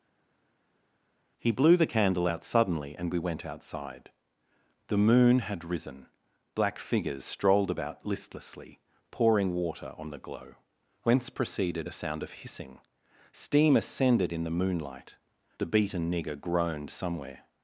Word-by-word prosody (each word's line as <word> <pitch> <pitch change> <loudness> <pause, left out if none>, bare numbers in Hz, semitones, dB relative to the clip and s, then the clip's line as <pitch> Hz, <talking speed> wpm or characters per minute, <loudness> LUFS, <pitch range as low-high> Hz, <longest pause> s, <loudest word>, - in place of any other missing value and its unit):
"He 115 - +1
blew 150 - +7
the 165 -2 +4
candle 95 -7 +2
out 85 -1 -2
suddenly, 85 -11 +1
and 85 0 -4
we 90 - -1
went 85 -2 -4
outside. - - -10 0.8
The 100 - +1
moon 120 +4 +7
had 100 -5 -6
risen. 70 -6 -7 0.5
Black - - 0
figures 70 -1 -3
strolled 100 0 +3
about - - -6
listlessly, - - -8 0.3
pouring 105 -6 +3
water 85 -2 -4
on 80 0 -9
the 75 - -10
glow, - - -12 0.5
whence 120 +2 +3
proceeded 90 - -2
a - - -7
sound 75 0 -5
of - - -12
hissing; 65 0 -12 0.5
steam 150 0 +4
ascended 120 - +2
in 85 0 -3
the 80 - -4
moonlight, 85 -6 -3 0.4
the - - -2
beaten 95 -3 +1
nigger 80 -4 -3
groaned 85 -3 -2
somewhere. 75 -7 -6
90 Hz, 135 wpm, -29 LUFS, 80-110 Hz, 0.8 s, blew